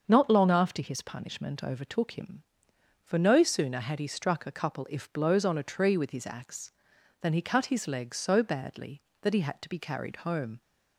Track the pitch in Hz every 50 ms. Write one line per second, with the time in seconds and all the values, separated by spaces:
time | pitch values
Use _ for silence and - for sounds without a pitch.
0 | _ - 214 262 277 - 220 208 190 180 175 175 180 170 - - 139 - 139 -
1 | - - - 135 - - - - - 143 143 135 - - 131 123 139 _ - 226
2 | 233 - - - - - - 151 _ _ _ _ _ _ _ _ _ _ _ _
3 | _ _ - 170 170 196 240 320 339 - - - 151 131 123 123 107 127 156 147
4 | 147 139 - - - 185 170 151 - - - - - 151 _ - 175 - 151 135
5 | - _ _ 151 151 160 185 202 196 190 165 151 135 - - - 190 196 202 175
6 | 143 123 - 123 - - 113 120 123 - - - - - _ _ _ _ _ _
7 | _ _ _ _ - 170 156 170 165 - - 262 262 - 262 226 - - 139 127
8 | 123 120 - - - - 185 220 240 - 151 135 131 - _ - - - 139 -
9 | _ _ _ _ - 202 190 208 156 135 - _ - - 180 160 - - 139 123
10 | 123 117 - - - 170 170 156 131 113 113 120 _ _ _ _ _ _ _